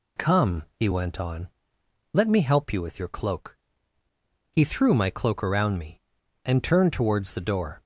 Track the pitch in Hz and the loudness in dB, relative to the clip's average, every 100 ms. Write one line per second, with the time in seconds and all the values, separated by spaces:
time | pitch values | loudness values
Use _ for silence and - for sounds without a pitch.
0 | _ - 151 185 117 85 - _ 107 90 | _ -4 2 2 2 -2 -8 _ 0 0
1 | 90 - 87 82 90 _ _ _ _ _ | -4 -6 -8 -8 -10 _ _ _ _ _
2 | _ 165 220 214 131 143 - 98 85 - | _ 0 2 2 4 0 0 -4 -4 -8
3 | 90 - 104 87 - _ _ _ _ _ | -10 -4 -4 -4 -8 _ _ _ _ _
4 | _ _ _ _ _ - 151 - 269 135 | _ _ _ _ _ 0 0 2 4 4
5 | 95 - 117 104 95 101 104 92 80 - | 2 0 -2 -2 -2 0 0 -2 -6 -16
6 | _ _ _ _ - 127 - 180 185 - | _ _ _ _ 0 0 4 4 4 2
7 | 113 104 95 - 92 98 82 - | 0 0 -2 -6 -4 -4 -4 -10